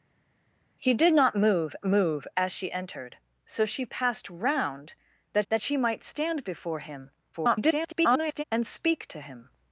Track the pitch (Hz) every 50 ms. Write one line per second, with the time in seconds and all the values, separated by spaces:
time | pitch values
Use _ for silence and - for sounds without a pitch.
0 | _ _ _ _ _ _ _ _ _ _ _ _ _ _ _ _ - 254 247 220
1 | 311 349 311 302 269 247 - 208 208 214 202 170 160 151 - - - 196 196 208
2 | 190 165 156 143 - - _ 185 185 185 - - 196 - - 185 185 - - 143
3 | 127 123 - _ _ _ _ _ _ - - - 220 214 - - 254 - - -
4 | 254 247 240 - - - 175 170 190 262 311 294 202 147 135 139 143 156 - _
5 | _ _ _ _ _ _ _ 202 208 _ 220 220 - - 285 277 247 226 226 -
6 | - - - 294 302 330 330 294 - 196 170 - - 175 160 151 139 151 147 135
7 | 135 135 _ _ _ _ _ - 160 147 240 214 214 302 302 302 330 - - -
8 | 330 247 247 302 320 311 - - 294 _ 226 233 233 - - - - 330 330 _
9 | - - - 156 139 147 131 120 120 - _ _ _ _